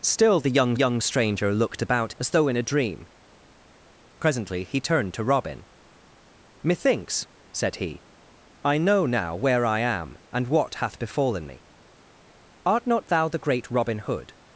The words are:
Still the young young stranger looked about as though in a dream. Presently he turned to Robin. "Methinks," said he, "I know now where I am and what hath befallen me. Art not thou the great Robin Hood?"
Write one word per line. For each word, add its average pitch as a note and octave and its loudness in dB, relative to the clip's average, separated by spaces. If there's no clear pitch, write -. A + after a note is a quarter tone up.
Still A3 4
the C3+ 0
young B2 2
young A#2+ 2
stranger G#2 0
looked A2 0
about A#2 0
as - -6
though D#3 4
in B2+ 2
a A#2+ 0
dream. A#2+ -2
Presently G#2+ -2
he C3+ -4
turned B2 0
to A2+ -4
Robin. G#2+ -2
"Methinks," E3+ 0
said - -4
he, D#2+ -6
"I C#3+ 2
know F#3 2
now G2+ -2
where B2 2
I A2 2
am G2 -2
and B2 -2
what D3 0
hath - -6
befallen A2+ -2
me. C2+ -16
Art G#3+ 0
not A#3+ 0
thou D#3+ 2
the D3+ -2
great B2+ -2
Robin A#2 0
Hood?" G2 -6